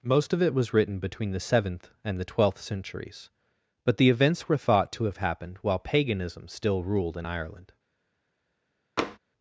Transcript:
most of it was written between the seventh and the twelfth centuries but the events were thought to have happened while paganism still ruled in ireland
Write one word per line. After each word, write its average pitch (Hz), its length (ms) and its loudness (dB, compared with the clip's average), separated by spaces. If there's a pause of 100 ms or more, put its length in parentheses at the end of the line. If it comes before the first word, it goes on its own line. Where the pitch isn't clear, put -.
most 131 300 2
of 175 80 0
it 160 140 2
was 123 180 0
written 104 240 2
between 95 320 -6
the 92 100 -4
seventh 98 520 0 (120)
and 98 140 -4
the 90 80 -4
twelfth 101 340 2
centuries - 720 -10 (560)
but 123 120 2
the 127 120 8
events 135 400 2
were 151 80 2
thought 101 360 2
to - 100 -4
have 101 140 -2
happened 87 420 -4
while 98 180 0
paganism 107 720 -2
still 98 360 -2
ruled 92 340 -2
in 80 100 -8
ireland 85 480 -8 (1700)